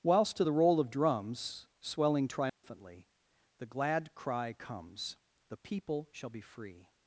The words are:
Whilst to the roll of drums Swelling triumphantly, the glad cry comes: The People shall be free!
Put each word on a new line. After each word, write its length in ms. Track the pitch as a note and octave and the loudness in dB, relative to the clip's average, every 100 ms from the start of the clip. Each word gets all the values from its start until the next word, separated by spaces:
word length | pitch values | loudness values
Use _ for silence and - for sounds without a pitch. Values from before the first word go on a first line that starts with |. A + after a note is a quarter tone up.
Whilst 320 | E3+ F#3+ G#3+ - | 6 6 4 2
to 80 | |
the 100 | E3 | 2
roll 260 | D3+ E3+ E3 | 6 6 6
of 100 | B2+ | 2
drums 760 | C#3 D#3 A#2 G2+ A#2+ - - - _ | 2 2 2 -2 -8 -10 -12 -18 _
Swelling 460 | - - D3+ D3 C3+ | -10 0 2 4 0
triumphantly, 800 | - C3 _ - G2 F#2+ F2+ - _ _ _ _ _ | 0 -4 _ -20 -18 -16 -20 -20 _ _ _ _ _
the 80 | A#2 | -10
glad 480 | B2 C#3+ D#3+ D#3 | -2 0 0 -4
cry 380 | - - A#2+ A#2+ | -8 -4 -2 -4
comes: 640 | A2+ - G#2+ E2+ G2+ - - _ _ _ | -8 -10 -10 -10 -10 -10 -12 _ _ _
The 100 | G#2+ | -16
People 520 | - G3+ - D3 D#3 | -6 -6 -4 -6 -6
shall 180 | - B2 | -12 -12
be 120 | A2+ | -12
free! 480 | - - G#2 F2 F2+ _ | -14 -14 -14 -16 -20 _